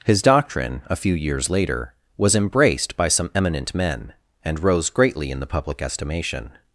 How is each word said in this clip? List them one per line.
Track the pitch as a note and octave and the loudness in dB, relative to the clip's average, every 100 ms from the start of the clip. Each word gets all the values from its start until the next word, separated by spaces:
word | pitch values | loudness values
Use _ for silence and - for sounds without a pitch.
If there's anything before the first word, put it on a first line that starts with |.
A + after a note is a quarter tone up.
His | - G#2 | 2 4
doctrine, | C3+ C#3 C#3+ - B1 B1+ - | 6 4 2 -6 -4 -8 -6
a | F#2 | -2
few | F#2+ | 0
years | E2+ D2 C#2 C2+ | 0 0 -2 -2
later, | F#2 F2 B1 A#1 _ _ - | 0 0 -4 -8 _ _ 0
was | G2+ | 2
embraced | A2 G2+ - G3+ C#2+ - | 4 2 4 4 2 -4
by | - E2+ | -2 0
some | - E2+ | 0 0
eminent | G2 F#2 D2+ C2+ | 0 0 0 -4
men, | F2+ F2+ B1+ B1+ _ _ _ | -2 -2 -2 -10 _ _ _
and | D#2+ D#2 | -6 -2
rose | F#2+ F2 - | 2 2 0
greatly | - C3 D2+ C#2+ | 2 2 0 -6
in | C2+ | -6
the | C2+ | -4
public | D2+ C#2+ C#2+ | -6 -6 -8
estimation. | C2+ - D2 E2 - B1+ A1+ - _ | -8 -6 -6 -6 -6 -8 -12 -20 _